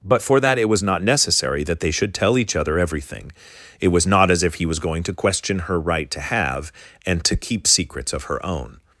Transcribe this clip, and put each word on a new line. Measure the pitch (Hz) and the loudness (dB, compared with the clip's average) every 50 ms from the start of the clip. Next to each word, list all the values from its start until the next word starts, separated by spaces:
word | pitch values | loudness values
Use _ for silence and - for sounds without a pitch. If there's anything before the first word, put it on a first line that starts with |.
| - | 4
But | 95 131 117 | 4 2 2
for | - - 135 135 | 4 4 4 4
that | 131 131 131 | 6 4 2
it | 123 110 107 | 2 2 2
was | 110 98 | 2 2
not | 101 98 92 85 92 | 2 0 0 0 2
necessary | 110 135 143 - 87 87 - - 65 71 73 73 | 2 2 2 2 2 0 0 0 -2 -2 -2 -2
that | 73 85 80 | -2 -4 -2
they | - 80 | -2 -2
should | 78 - - 107 92 | 0 0 -2 -4 -2
tell | - - 98 123 | 0 0 2 2
each | 127 113 - - | 2 0 0 -2
other | 80 73 76 78 87 | -2 -2 0 0 0
everything. | 90 82 78 76 - - - 50 - - - - - - - - - - - _ | 0 0 -2 -8 -8 -10 -14 -14 -14 -18 -20 -20 -20 -20 -20 -20 -20 -20 -8 _
It | - 92 | 2 4
was | 85 87 85 | 4 4 4
not | 95 98 95 95 90 | 4 4 4 6 4
as | 90 85 | 4 2
if | 90 85 - | 2 -2 -2
he | - 85 | -2 -2
was | 80 80 80 | -2 -2 -2
going | - 85 80 82 85 | -4 -4 -4 -4 -4
to | - 87 | -6 -4
question | - - 98 95 - - - 98 95 | 0 0 0 0 0 -2 -4 -4 -4
her | 82 - 92 85 | -2 -2 -4 -2
right | 78 85 82 80 76 - | 0 0 -2 -2 -2 -6
to | - 78 | -8 -8
have | 73 - 123 110 87 67 65 71 78 80 _ - - - - _ _ | -6 -4 -2 -2 -2 -2 -4 -6 -8 -10 _ -20 -20 -20 -20 _ _
and | 92 90 85 85 | -2 -2 0 0
to | - - | 0 -2
keep | 85 - - 117 101 - | -2 -2 -4 -6 -2 2
secrets | - - - 82 - - - 67 - - | 2 2 2 0 -4 -8 -10 -8 -6 -6
of | 69 - | -6 -6
her | - 73 - - | -6 -6 -6 -4
own. | 90 87 73 60 - - - _ _ _ _ | -4 -6 -6 -6 -10 -16 -20 _ _ _ _